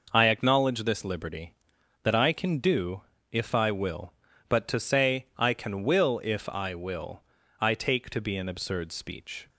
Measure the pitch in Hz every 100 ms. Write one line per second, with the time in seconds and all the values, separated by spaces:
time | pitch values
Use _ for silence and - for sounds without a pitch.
0 | - 113 113 110 127 135 135 113 110 107
1 | 98 87 82 80 85 _ _ _ _ _
2 | 110 113 139 165 190 156 185 143 87 92
3 | _ _ _ 113 - 117 110 98 95 82
4 | 87 _ _ _ _ 117 - 117 - 139
5 | 135 131 - - 120 120 - 98 104 185
6 | 156 120 110 107 - 98 95 87 90 87
7 | 82 87 _ _ _ _ 110 113 - 127
8 | - 120 104 98 92 90 - 92 82 -
9 | - - - - -